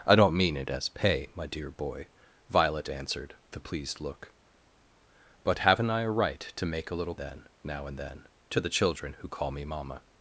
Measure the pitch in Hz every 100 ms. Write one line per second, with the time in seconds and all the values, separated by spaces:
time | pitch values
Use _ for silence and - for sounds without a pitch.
0 | - 104 95 92 190 71 65 65 - -
1 | 101 73 - - 73 78 71 - 71 67
2 | - _ - _ _ 92 80 76 76 69
3 | 67 71 69 - _ 73 - 80 69 -
4 | 73 - - _ _ _ _ _ _ _
5 | _ _ - _ - 90 98 95 117 113
6 | 113 110 92 67 - - 87 80 - 87
7 | 85 82 69 69 - _ 73 73 71 69
8 | 71 - - _ _ 113 85 - 95 78
9 | 71 71 - - 71 69 71 76 69 67
10 | _ _